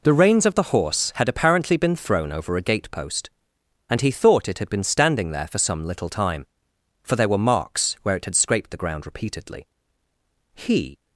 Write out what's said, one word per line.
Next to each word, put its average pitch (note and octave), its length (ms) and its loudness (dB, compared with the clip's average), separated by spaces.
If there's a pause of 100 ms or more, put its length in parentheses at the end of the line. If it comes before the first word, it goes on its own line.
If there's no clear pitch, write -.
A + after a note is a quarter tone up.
The D3+ 100 6
reins G3+ 340 6
of G3 80 0
the - 160 0
horse E2 440 0
had A#2+ 120 0
apparently E3+ 480 2
been E3+ 220 0
thrown E2 340 0
over D#2+ 240 -4
a F2+ 60 0
gatepost, - 680 -6 (600)
and A#2+ 100 0
he C#3 120 0
thought F#3+ 360 4
it F#2 120 -6
had G#2 100 -6
been G2+ 140 -2
standing C3+ 480 0
there D2+ 160 -6
for - 100 -8
some D#2+ 280 -2
little F2 220 -6
time, E2 400 -4 (560)
for - 140 -2
there A2 120 2
were G2+ 100 2
marks A2 680 0
where G2 120 0
it - 100 -8
had F#2 100 -8
scraped - 340 0
the - 80 -12
ground D#2 300 -6
repeatedly. - 580 -10 (880)
He D#2 460 -2 (160)